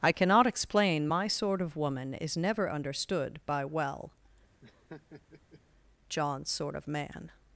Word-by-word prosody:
I 165 - +8
cannot 195 +8 +7
explain 195 -9 +2
my 170 +6 +1
sort 195 -3 0
of 170 -3 -4
woman 135 -3 -3
is 160 0 -5
never 195 +3 0
understood 145 +1 -3
by 145 -1 -2
well, 145 -1 -4 2.0
John's 145 -3 -2
sort 150 -4 -3
of - - -11
man. 145 0 -7
155 Hz, 125 wpm, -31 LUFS, 145-190 Hz, 2.0 s, I